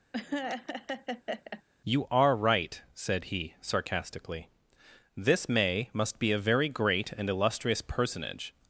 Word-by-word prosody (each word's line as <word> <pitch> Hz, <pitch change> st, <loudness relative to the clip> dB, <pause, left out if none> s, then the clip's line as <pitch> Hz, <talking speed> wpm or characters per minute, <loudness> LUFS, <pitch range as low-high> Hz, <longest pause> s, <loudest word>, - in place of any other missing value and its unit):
"You 135 Hz, +5 st, +1 dB
are 135 Hz, +3 st, +7 dB
right," 110 Hz, -6 st, +2 dB
said 90 Hz, -3 st, -2 dB
he, 85 Hz, -5 st, -5 dB
sarcastically. 80 Hz, 0 st, -4 dB, 0.7 s
"This 130 Hz, -, +3 dB
May 110 Hz, 0 st, +3 dB
must 110 Hz, 0 st, -1 dB
be 115 Hz, -2 st, +3 dB
a 105 Hz, -, +3 dB
very 115 Hz, +9 st, +3 dB
great 105 Hz, -6 st, +1 dB
and 105 Hz, -1 st, -5 dB
illustrious 100 Hz, -1 st, +1 dB
personage. -, -, -3 dB
105 Hz, 110 wpm, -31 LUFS, 95-120 Hz, 0.7 s, are